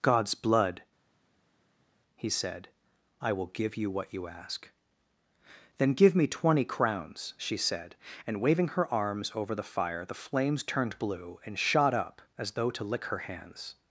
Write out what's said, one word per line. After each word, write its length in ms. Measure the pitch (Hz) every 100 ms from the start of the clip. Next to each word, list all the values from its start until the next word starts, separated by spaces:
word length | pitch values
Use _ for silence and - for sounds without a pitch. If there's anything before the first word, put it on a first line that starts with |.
"God's 300 | 135 120 104
blood," 480 | - 110 113 95 90 - _ _ _ _ _ _ _ _ _ _ _ _ _
he 140 | 110
said, 380 | - 90 92 95 _ _ _ _ _
"I 140 | 117
will 240 | 98 87 -
give 180 | 110 110
you 140 | 104
what 240 | 95 92
you 140 | 95 87
ask." 440 | 85 87 - - _ _ _ _ _ _ _ _ - - -
"Then 160 | 135
give 240 | 127 196 175
me 100 | 151
twenty 380 | - 165 156
crowns," 720 | 123 - 117 101 80 - - -
she 220 | - 104
said, 380 | - 90 87 - - - -
and 140 | 104
waving 280 | 123 165 170
her 240 | - 170
arms 380 | 113 104 104 98
over 200 | 113 104
the 140 | 107 98
fire 380 | - 87 85 92
the 80 |
flames 480 | - - 135 139 147
turned 360 | - 139 120 -
blue 400 | 107 90 87 85
and 140 | - 101
shot 340 | - 156 139
up 300 | 123 82 - - -
as 140 | 104
though 180 | - 120
to 140 | -
lick 220 | 104 120 -
her 220 | 95 -
hands. 460 | 95 87 - - - _